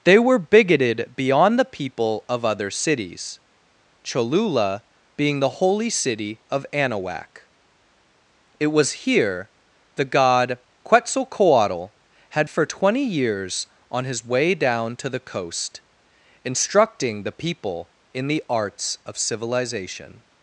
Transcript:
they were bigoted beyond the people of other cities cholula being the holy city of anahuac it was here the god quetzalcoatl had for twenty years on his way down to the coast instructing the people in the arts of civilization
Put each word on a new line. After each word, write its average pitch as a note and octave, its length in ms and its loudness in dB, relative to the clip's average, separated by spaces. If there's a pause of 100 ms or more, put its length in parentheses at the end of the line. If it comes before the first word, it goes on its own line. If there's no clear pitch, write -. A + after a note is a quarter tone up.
they F3+ 140 8
were A#3+ 220 4
bigoted D3+ 760 4
beyond D3 440 4
the C4 60 2
people A#2 640 -4
of B2 160 -4
other G#2 280 -2
cities G2 680 -4 (640)
cholula A#2+ 800 0 (320)
being D3 260 0
the C3+ 200 -2
holy G#3 300 0
city G#2+ 580 -4
of C#3 240 -4
anahuac G2+ 720 -6 (1120)
it D3+ 80 0
was D3+ 360 2
here G#2 480 0 (440)
the C#3+ 100 -2
god B2 520 2 (260)
quetzalcoatl C3+ 1040 2 (420)
had D3+ 180 -2
for D#3+ 180 0
twenty G#3+ 400 0
years A2+ 600 -2 (260)
on B2+ 140 -4
his A#2+ 180 -6
way C3+ 300 0
down A#2+ 420 0
to C3+ 140 -8
the B2 100 -6
coast - 600 -8 (640)
instructing B2+ 800 0
the G#2+ 80 -6
people F#2+ 580 -8 (240)
in C3 140 -6
the D3+ 200 -2
arts G#2+ 580 -4
of A#2 120 -12
civilization A#2 1080 -6 (180)